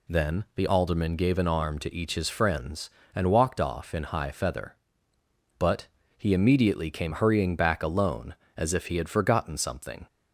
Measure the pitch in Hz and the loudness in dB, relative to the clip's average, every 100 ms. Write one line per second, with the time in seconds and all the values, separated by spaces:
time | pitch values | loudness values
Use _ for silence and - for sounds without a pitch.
0 | - 85 76 87 - - 98 95 87 85 | 0 0 0 -2 -6 -4 2 2 4 0
1 | 82 82 90 90 87 80 78 76 - 85 | 0 0 0 2 0 0 -2 -4 -6 -8
2 | 82 - 80 - 107 80 - 76 - _ | -6 -4 -6 0 0 0 -6 -12 -14 _
3 | _ - 90 107 131 - 73 58 - 82 | _ -2 4 4 4 0 -4 -4 -8 -8
4 | 73 80 71 - 92 53 50 _ _ _ | -4 -4 -4 -2 -4 -4 -12 _ _ _
5 | _ _ _ _ _ _ 87 98 - _ | _ _ _ _ _ _ 0 0 -6 _
6 | _ _ 104 92 107 139 110 - 80 - | _ _ 2 4 6 6 4 2 -4 -4
7 | 85 80 110 107 92 82 82 80 80 90 | -6 0 2 4 2 2 0 0 -2 0
8 | 98 58 62 - _ - 82 87 - 85 | 0 -2 -10 -16 _ -6 -2 -2 -2 -4
9 | 80 110 95 113 - 73 - 71 - - | 0 0 2 0 -2 -6 -6 -8 -12 -14
10 | - _ _ | -16 _ _